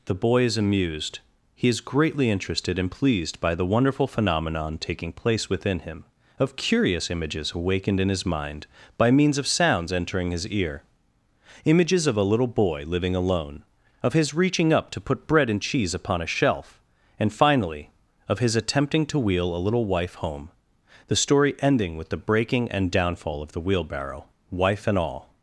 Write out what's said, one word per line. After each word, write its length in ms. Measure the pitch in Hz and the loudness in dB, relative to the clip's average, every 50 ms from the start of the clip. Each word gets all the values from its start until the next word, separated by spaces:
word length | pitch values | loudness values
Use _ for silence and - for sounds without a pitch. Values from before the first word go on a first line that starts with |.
| _ | _
The 100 | - 98 | -4 -2
boy 280 | 92 - 117 120 123 123 | 0 2 2 4 4 2
is 140 | 120 107 | 2 0
amused. 600 | 113 104 101 101 98 90 82 78 78 - - - - _ _ _ _ _ _ _ | 0 0 2 2 2 0 -2 -4 -6 -8 -8 -10 -14 _ _ _ _ _ _ _
He 140 | _ - | _ 0
is 120 | 123 113 104 | 0 0 0
greatly 520 | - - 127 139 156 170 175 143 135 113 | -6 -4 0 0 0 0 0 0 0 0
interested 480 | 104 92 - - 82 - - - 90 90 | 0 -2 -4 -4 -6 -4 -4 -4 -2 -2
and 120 | 92 92 | -2 -4
pleased 520 | - - 135 139 120 92 80 - - - | -4 0 0 0 2 0 -2 -6 -6 -4
by 120 | - 85 85 | -2 -2 0
the 100 | 85 92 | 0 0
wonderful 420 | 90 101 117 131 135 135 - 139 | 0 2 2 2 0 0 0 -4
phenomenon 720 | - - - 107 92 82 80 80 80 80 80 78 80 80 80 | -2 0 0 0 2 0 0 -2 -2 -4 -4 -4 -6 -6 -8
taking 320 | - - 85 - 85 82 | -6 -8 -6 -6 -8 -10
place 380 | - - _ 120 113 104 - - | -10 -4 _ -2 0 0 -2 -4
within 320 | 98 87 - 101 92 82 | -4 -2 -2 -2 -4 -2
him 240 | - 85 80 80 - _ _ _ _ _ _ _ | -6 -10 -14 -14 -18 _ _ _ _ _ _ _
of 160 | 143 135 - | -2 -2 -2
curious 560 | - - - 226 240 220 120 90 82 - - | -6 -2 0 2 2 2 2 0 -2 -2 -4
images 400 | 90 85 80 76 - 80 73 - | -4 -4 -4 -4 -6 -6 -8 -6
awakened 480 | - 87 85 92 95 95 - 107 101 95 | -6 -2 0 0 0 0 0 0 0 2
in 100 | 95 98 | 2 0
his 160 | 98 92 - | 0 -2 -2
mind 420 | 92 80 76 73 73 76 76 - _ _ - - - _ | -4 -4 -4 -6 -8 -10 -12 -16 _ _ -20 -20 -20 _
by 140 | - 113 120 | 2 4 6
means 260 | 127 143 147 147 139 | 6 6 6 4 2
of 100 | 139 131 | 0 -2
sounds 440 | - - - 175 165 127 90 85 82 | -2 0 2 2 2 2 2 0 -2
entering 400 | 92 90 85 - - 92 87 87 | -2 -2 -2 -2 -2 -2 -2 -2
his 160 | 87 85 92 | -4 -4 -6
ear 380 | - 101 104 90 78 71 - _ _ _ _ _ _ _ _ _ _ _ _ _ - - - - | -4 -2 -2 -2 -2 -4 -10 _ _ _ _ _ _ _ _ _ _ _ _ _ -20 -20 -2 2
images 420 | 147 156 175 175 160 185 180 156 | 4 4 4 4 4 2 2 2
of 100 | 151 110 | 2 2
a 120 | 104 98 98 | 2 2 2
little 180 | 107 113 127 | 2 2 0
boy 380 | 123 113 - 107 90 78 71 73 | 0 2 2 2 2 0 -4 -4
living 260 | 80 87 90 90 90 | -2 -2 0 0 0
alone, 520 | 90 92 90 92 92 85 76 71 73 - - _ _ _ _ _ _ _ | 0 0 2 0 0 0 -2 -6 -12 -16 -18 _ _ _ _ _ _ _
of 120 | - 127 | -2 0
his 200 | 117 160 156 139 | 2 2 0 2
reaching 400 | 147 160 185 185 180 - 170 160 | 0 0 0 0 2 2 2 4
up 160 | 156 113 - - | 4 2 0 -2
to 100 | - 104 | -12 -12
put 260 | - - 117 - - | -2 -2 -4 -4 0
bread 220 | - 151 156 139 113 | 2 2 2 4 2
and 120 | 104 101 | 0 -2
cheese 320 | - - - 143 104 85 | -2 -2 -2 0 0 0
upon 280 | 90 87 - - 95 85 | -2 -6 -4 -2 -2 -2
a 60 | 82 | -2
shelf, 540 | - - - 151 131 90 69 - - - _ _ _ _ _ _ _ _ - | -4 -2 0 2 2 2 0 -6 -16 -20 _ _ _ _ _ _ _ _ -2
and 140 | 113 107 | -2 -2
finally 580 | - - 151 147 147 131 101 82 78 76 73 - _ _ _ _ _ _ _ - | 2 4 4 4 6 4 2 -2 -6 -10 -14 -16 _ _ _ _ _ _ _ -4
of 100 | 104 - | -2 0
his 160 | 123 117 110 | 2 2 2
attempting 500 | 117 110 - - 139 143 139 - 160 151 | 0 -2 0 0 0 0 2 2 0 0
to 140 | - - 151 | 0 0 0
wheel 340 | 117 101 92 87 87 90 | 2 2 2 2 0 0
a 120 | 85 87 87 | -2 -2 0
little 200 | 104 117 120 117 | 0 0 0 0
wife 300 | 98 92 85 90 87 - | 0 0 0 0 -2 -6
home 340 | - - 82 73 71 71 82 _ _ _ _ _ _ _ _ - - _ - | -8 -6 -6 -6 -8 -12 -16 _ _ _ _ _ _ _ _ -20 -20 _ -2
the 80 | 107 | -2
story 400 | - - - 147 143 143 143 - - | 0 2 2 4 4 4 2 0 0
ending 380 | - 139 139 120 101 85 80 | 2 2 4 2 2 -2 -4
with 120 | 80 - _ | -10 -6 _
the 140 | - 78 | -8 -6
breaking 480 | - - 107 110 117 - 131 123 120 - | 0 0 2 2 2 0 0 -2 -2 -2
and 220 | - 98 95 90 | -2 -2 -2 2
downfall 500 | 90 95 90 90 85 - - 80 76 73 | 2 2 2 2 -2 -4 -6 -6 -6 -6
of 80 | 76 76 | -8 -8
the 100 | - 87 | -8 -6
wheelbarrow, 680 | 82 95 98 90 80 76 73 69 69 69 65 71 - _ _ _ _ _ | -2 0 0 0 0 -4 -6 -8 -8 -8 -10 -14 -16 _ _ _ _ _
wife 380 | 92 90 92 95 104 104 - | -2 0 2 2 2 0 -2
and 100 | 113 101 | 0 0
all. 380 | 92 82 69 64 69 - _ _ _ | 0 0 -2 -6 -10 -14 _ _ _